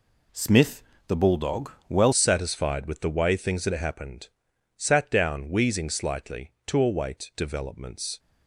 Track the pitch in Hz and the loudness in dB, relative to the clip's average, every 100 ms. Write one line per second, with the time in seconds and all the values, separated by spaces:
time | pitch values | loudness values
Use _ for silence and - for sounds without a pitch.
0 | _ _ _ - - 107 147 - _ _ | _ _ _ -10 6 6 6 0 _ _
1 | - 87 95 87 76 101 139 - _ 90 | -4 2 4 2 -2 -6 -8 -16 _ 4
2 | 117 135 - 90 87 - 73 69 67 76 | 4 4 2 2 -2 -4 -2 -2 -6 -4
3 | 82 78 85 95 - 92 98 85 82 - | -2 0 2 2 -2 -4 -4 -4 -6 -6
4 | 67 62 - _ _ _ _ _ - 147 | -14 -14 -20 _ _ _ _ _ 2 2
5 | - 107 82 71 69 98 123 95 78 - | 4 0 2 -2 -2 0 0 0 -4 -4
6 | 85 69 - 64 - _ - 139 123 87 | -4 -6 -8 -14 -14 _ -4 0 2 0
7 | 67 69 - - 78 71 65 57 65 58 | -4 -8 -16 -8 -6 -6 -8 -10 -14 -10
8 | - - _ _ | -12 -12 _ _